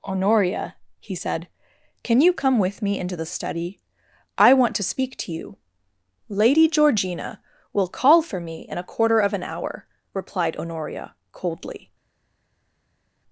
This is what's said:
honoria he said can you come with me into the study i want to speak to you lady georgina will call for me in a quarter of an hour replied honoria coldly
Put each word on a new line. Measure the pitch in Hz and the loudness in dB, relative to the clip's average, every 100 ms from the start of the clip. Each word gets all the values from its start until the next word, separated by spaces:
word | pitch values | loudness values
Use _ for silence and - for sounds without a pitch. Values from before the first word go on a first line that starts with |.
honoria | - 190 190 220 180 185 170 - - - | -4 -2 2 2 2 -2 -6 -12 -20 -20
he | - | -10
said | 185 170 165 170 _ _ _ _ _ | -8 -4 -6 -8 _ _ _ _ _
can | - 233 | 0 4
you | 339 | 4
come | 349 269 254 | 4 0 2
with | 185 - | 0 -2
me | 202 202 | -4 -2
into | 180 170 | -4 -6
the | 160 | -8
study | - 170 165 170 - _ _ _ _ _ - | -6 -6 -4 -6 -8 _ _ _ _ _ 4
i | 214 | 6
want | 262 240 - | 6 2 -2
to | |
speak | - - 262 - | -6 -4 -6 -6
to | - | -8
you | 160 - 196 _ _ _ _ _ _ _ | -8 -8 -16 _ _ _ _ _ _ _
lady | 202 220 285 320 | 2 4 6 4
georgina | 302 302 214 185 175 95 - _ _ _ | 4 4 2 -2 -6 -8 -10 _ _ _
will | 202 180 | -2 -2
call | - 262 339 | 2 6 6
for | - 185 | 4 -8
me | 170 160 - | -6 -10 -8
in | 180 | -8
a | |
quarter | 180 - 226 226 | -8 -2 2 2
of | 202 | 0
an | 185 | -2
hour | - 165 - - _ _ _ | -6 -6 -8 -8 _ _ _
replied | 190 185 196 170 - | -8 -6 -4 -2 -4
honoria | 165 165 156 - - _ _ | -8 -8 -8 -10 -12 _ _
coldly | - 180 160 - - - _ _ _ _ _ _ _ _ _ _ _ _ _ _ | -6 -6 -6 -10 -12 -14 _ _ _ _ _ _ _ _ _ _ _ _ _ _